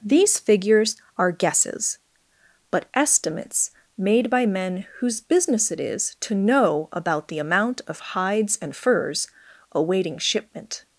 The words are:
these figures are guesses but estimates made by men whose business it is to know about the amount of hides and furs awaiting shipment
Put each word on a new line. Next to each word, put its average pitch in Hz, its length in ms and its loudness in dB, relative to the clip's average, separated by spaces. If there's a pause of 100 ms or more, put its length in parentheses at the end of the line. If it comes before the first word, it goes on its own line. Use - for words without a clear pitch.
these 311 360 4
figures 214 580 2 (200)
are 180 160 2
guesses - 640 -2 (720)
but - 220 -2
estimates - 760 0 (260)
made 214 320 2
by 254 160 2
men 185 400 -2 (140)
whose 240 220 -2
business 320 500 0
it - 80 -6
is - 420 -4
to - 140 -4
know 196 560 2
about 165 360 -2
the 156 120 -8
amount 190 480 0
of 170 120 -10
hides 202 600 -2
and 147 140 -10
furs 160 540 -2 (440)
awaiting 170 480 0
shipment - 680 -6 (140)